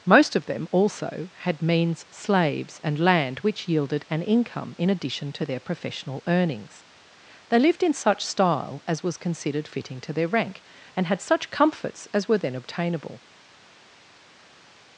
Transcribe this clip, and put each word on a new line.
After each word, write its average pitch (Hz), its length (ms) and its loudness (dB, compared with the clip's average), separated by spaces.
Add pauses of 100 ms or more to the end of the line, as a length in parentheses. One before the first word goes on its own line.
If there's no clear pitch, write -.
Most 233 300 6
of 165 120 0
them, 147 240 -4
also, 185 580 0 (100)
had 170 220 -2
means 165 480 2
slaves 143 760 0
and 147 140 -2
land 156 420 2
which - 280 -4
yielded 147 420 0
an 160 140 -2
income 214 540 0
in 175 120 2
addition 147 440 -4
to - 120 -6
their 131 140 -4
professional 135 680 -8
earnings. 170 580 0 (640)
They 233 100 6
lived 320 240 4
in 339 100 2
such - 320 0
style 143 600 0
as 165 160 -2
was 175 140 -2
considered 151 500 -4
fitting 131 340 -8
to - 120 -10
their 160 140 0
rank, 190 360 -2 (320)
and 185 100 0
had 185 160 -2
such - 300 0
comforts - 640 0
as 202 120 0
were 220 120 2
then 131 160 -4
obtainable. 170 680 -6 (1800)